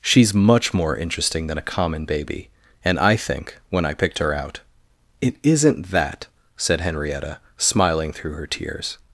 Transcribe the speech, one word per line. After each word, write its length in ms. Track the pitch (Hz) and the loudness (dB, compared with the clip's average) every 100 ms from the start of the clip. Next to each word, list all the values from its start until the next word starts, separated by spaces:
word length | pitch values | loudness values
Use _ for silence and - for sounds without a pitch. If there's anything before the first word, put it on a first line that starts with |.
She's 320 | - 127 113 | 4 6 6
much 400 | 101 101 120 - | 6 6 4 2
more 240 | 95 80 67 | 0 0 -2
interesting 500 | 82 - - 80 80 | -4 -4 -4 -4 -4
than 100 | 76 | -6
a 40 | |
common 440 | - - 87 78 | -4 -2 -2 -2
baby, 440 | 78 76 73 - - _ _ _ | -4 -4 -4 -8 -10 _ _ _
and 160 | 92 82 | 0 2
I 160 | 92 | 2
think, 420 | 110 - 67 - - _ | 2 -2 -6 -8 -18 _
when 160 | 92 | -2
I 80 | 78 | -2
picked 260 | 76 90 - | -2 -2 0
her 140 | 80 | -2
out" 280 | 73 71 - _ _ _ _ _ _ | -2 -6 -12 _ _ _ _ _ _
"It 140 | 123 - | -4 0
isn't 480 | 147 156 151 - 92 | 2 6 4 2 -2
that," 360 | 92 73 - - _ _ - | -2 -2 -8 -18 _ _ -8
said 240 | - 80 | -2 0
Henrietta, 560 | 85 78 73 69 73 78 _ - | 0 -4 -4 -4 -8 -12 _ -2
smiling 540 | - - 90 80 78 | 0 4 2 2 -2
through 220 | - 78 | -6 -8
her 140 | 73 76 | -8 -8
tears. 520 | - - - - - _ | -8 -8 -8 -10 -12 _